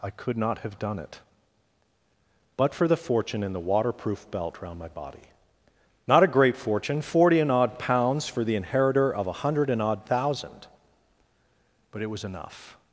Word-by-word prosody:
'I 100 - -6
could 120 +3 -6
not 110 +1 -2
have 105 -3 -11
done 105 -1 -5
it, - - -14 1.4
but 135 +1 +2
for 170 - +2
the 165 0 +3
fortune 115 -8 -2
in 95 -1 -5
the 90 - -6
waterproof 105 +2 -2
belt 85 -1 -7
round 85 -2 -12
my 85 - -12
body. 80 - -14 0.9
Not - - +8
a - - +8
great 135 -5 +4
fortune, 130 +4 -2
forty 165 +2 +5
and 150 -3 +2
odd 125 -3 +2
pounds 125 +4 +1
for 120 - -3
the 115 0 -1
inheritor 135 +7 +2
of 100 -2 -4
a - - -3
hundred 145 - -1
and 115 -4 0
odd 110 -1 -3
thousand! 125 +2 -3 1.2
But 105 - -11
it 110 - -4
was 110 -1 -8
enough. 95 -5 -13
115 Hz, 175 wpm, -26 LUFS, 105-135 Hz, 1.4 s, Not